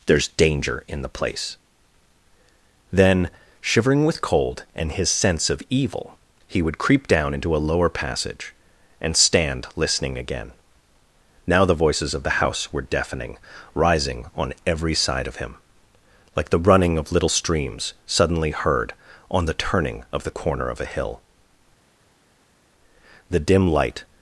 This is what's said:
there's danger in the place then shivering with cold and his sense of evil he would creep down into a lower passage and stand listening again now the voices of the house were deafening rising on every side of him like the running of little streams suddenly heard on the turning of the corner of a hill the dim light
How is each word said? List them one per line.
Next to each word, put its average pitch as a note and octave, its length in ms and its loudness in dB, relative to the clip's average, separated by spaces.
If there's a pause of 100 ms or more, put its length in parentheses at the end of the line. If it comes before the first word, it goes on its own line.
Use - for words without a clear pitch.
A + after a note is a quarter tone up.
there's D2 240 4
danger C#2+ 580 0
in D2 140 -8
the B1+ 80 -8
place - 480 -8 (1300)
then F#2 380 6 (320)
shivering C3+ 440 2
with - 160 -2
cold C2+ 420 0 (120)
and D#2+ 160 -4
his E2+ 180 -2
sense - 400 0
of D2+ 200 -2
evil - 480 -4 (300)
he - 140 -2
would D#2+ 160 0
creep - 300 2
down D2 260 2
into D#2 220 0
a D2+ 100 0
lower E2+ 240 2
passage - 640 -8 (460)
and D#2+ 160 -4
stand C#2+ 600 2
listening C#2 420 -2
again B1+ 360 -8 (920)
now F#2 200 6
the E2+ 160 2
voices D2+ 340 0
of C#2+ 80 -6
the D2 180 -2
house - 320 -2
were C#2+ 80 -4
deafening B1+ 560 -6 (380)
rising C#2 500 0 (100)
on C2+ 200 -4 (100)
every D#2+ 300 0
side C2 320 -2
of - 80 -10
him - 220 -10 (800)
like - 140 -2
the F2+ 100 2
running F2 380 6
of D#2 140 -6
little E2+ 180 2
streams C#2+ 640 -4 (140)
suddenly E2 420 2
heard C#2 440 -2 (360)
on F2+ 160 0
the D#2+ 80 -2
turning - 580 -2
of C#2+ 120 -4
the - 80 -6
corner C2+ 360 -4
of A#1+ 140 -8
a C2 40 -4
hill A#1 360 -6 (2000)
the F2 100 2
dim F#2+ 280 4
light C#2 360 0 (180)